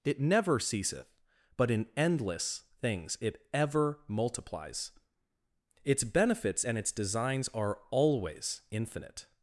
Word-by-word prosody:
It 145 -1 0
never 180 +5 +4
ceaseth 95 - -1 0.5
but 125 -1 +4
in 110 -2 +1
endless 145 - +1 0.2
things. 100 -10 -2
It 110 -2 -4
ever 150 +1 +2
multiplies. 120 +4 -4 0.9
Its 135 -2 +4
benefits 215 - +3
and 115 -2 0
its 105 - +1
designs 115 +6 -1
are 105 -2 -2
always 140 -1 +1
infinite. 110 +1 -7
125 Hz, 115 wpm, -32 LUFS, 110-145 Hz, 0.9 s, never